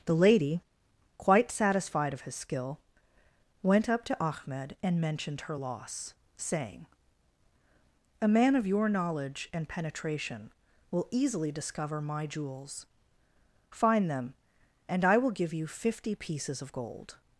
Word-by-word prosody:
The 165 Hz, -, +3 dB
lady, 175 Hz, -3 st, +6 dB, 0.5 s
quite 200 Hz, +5 st, +6 dB
satisfied 185 Hz, -9 st, +1 dB
of 130 Hz, -, -9 dB
his 130 Hz, -, -9 dB
skill, 135 Hz, +3 st, -6 dB, 0.8 s
went 205 Hz, +4 st, +5 dB
up 230 Hz, 0 st, +1 dB
to 265 Hz, -, -2 dB
Ahmed 135 Hz, -4 st, -5 dB
and 180 Hz, -4 st, +1 dB
mentioned 155 Hz, -2 st, -3 dB
her 160 Hz, -2 st, -7 dB
loss, 130 Hz, -5 st, -7 dB, 0.2 s
saying: -, -, -4 dB, 1.4 s
"A 215 Hz, -, +4 dB
man 240 Hz, +6 st, +7 dB
of 245 Hz, -6 st, +2 dB
your 205 Hz, +3 st, +2 dB
knowledge 165 Hz, -8 st, -2 dB
and 165 Hz, -3 st, -5 dB
penetration 150 Hz, -8 st, -6 dB, 0.4 s
will 175 Hz, 0 st, -1 dB
easily 230 Hz, -, 0 dB
discover 150 Hz, 0 st, -5 dB
my 150 Hz, +1 st, -4 dB
jewels; 140 Hz, -2 st, -8 dB, 0.8 s
find 225 Hz, -6 st, +4 dB
them, 130 Hz, -2 st, -4 dB, 0.5 s
and 180 Hz, +1 st, -1 dB
I 190 Hz, +4 st, +8 dB
will 260 Hz, +1 st, +3 dB
give 175 Hz, -4 st, -3 dB
you 160 Hz, -1 st, -4 dB
fifty 225 Hz, +3 st, -3 dB
pieces 145 Hz, -7 st, -6 dB
of 135 Hz, 0 st, -12 dB
gold." 120 Hz, -4 st, -10 dB
160 Hz, 135 wpm, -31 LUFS, 145-200 Hz, 1.4 s, I